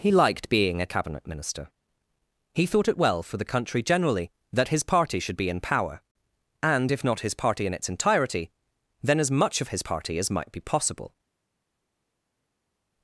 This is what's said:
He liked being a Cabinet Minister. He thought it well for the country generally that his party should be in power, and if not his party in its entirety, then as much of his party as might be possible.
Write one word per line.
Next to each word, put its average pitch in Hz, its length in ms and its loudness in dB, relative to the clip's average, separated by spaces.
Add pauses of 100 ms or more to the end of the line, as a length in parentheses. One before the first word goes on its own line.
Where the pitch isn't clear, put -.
He 202 100 4
liked 160 380 4
being 92 320 2
a 90 60 0
Cabinet 85 420 -4
Minister. 73 400 -8 (840)
He 175 120 2
thought 208 220 2
it - 80 2
well 104 260 2
for - 140 -8
the 101 160 -4
country 123 300 0
generally 139 480 2 (200)
that 127 200 0
his 156 120 2
party 165 380 0
should 92 160 -6
be 92 140 0
in 87 100 -2
power, 92 400 -2 (640)
and 131 300 2
if 135 100 -2
not 113 240 0
his 101 80 -2
party 107 320 0
in 92 80 -2
its - 140 -8
entirety, 127 600 0 (540)
then 147 160 4
as 147 100 2
much 139 320 2
of 135 80 -6
his 95 140 -6
party 82 380 -4
as 95 120 -2
might 87 220 -4
be 85 80 -10
possible. - 540 -4 (1900)